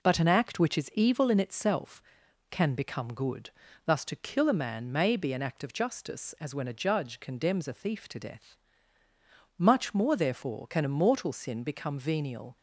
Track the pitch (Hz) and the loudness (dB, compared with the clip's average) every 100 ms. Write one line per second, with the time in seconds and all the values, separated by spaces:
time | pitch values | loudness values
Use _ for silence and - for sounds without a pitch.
0 | 185 170 170 190 240 - 165 - 139 - | 4 4 6 4 2 2 2 2 -2 2
1 | 226 254 262 208 185 - 214 101 - - | 2 4 4 4 2 -2 0 0 -4 -20
2 | _ _ _ _ _ - 160 123 135 - | _ _ _ _ _ 0 2 2 -4 -6
3 | 117 117 135 - - _ - - - 151 | -6 -4 -4 -4 -12 _ -20 -6 0 0
4 | - 147 - 277 302 196 120 113 123 139 | 0 -10 -4 0 2 2 -2 -4 -4 2
5 | 196 233 147 127 135 - 139 - 240 - | 2 2 -2 -2 -4 -6 -10 -4 -4 -4
6 | - - - - 151 139 127 113 190 208 | -10 -10 -12 -10 -8 -4 -6 -2 0 0
7 | 123 - - 127 165 190 143 120 202 220 | -2 -10 -10 -2 0 0 -4 -6 -6 -6
8 | - 117 208 - - _ _ _ _ _ | -8 -10 -10 -12 -20 _ _ _ _ _
9 | _ _ _ - _ - 180 254 - 196 | _ _ _ -20 _ 2 4 4 2 0
10 | 240 277 143 123 135 107 - 170 143 139 | 2 2 0 0 -6 -8 -4 -2 0 2
11 | 190 262 160 - - 113 120 - 156 143 | 4 2 -2 -6 -6 -6 -6 -6 -6 -4
12 | 135 160 143 117 120 - | -2 -2 -4 -8 -12 -16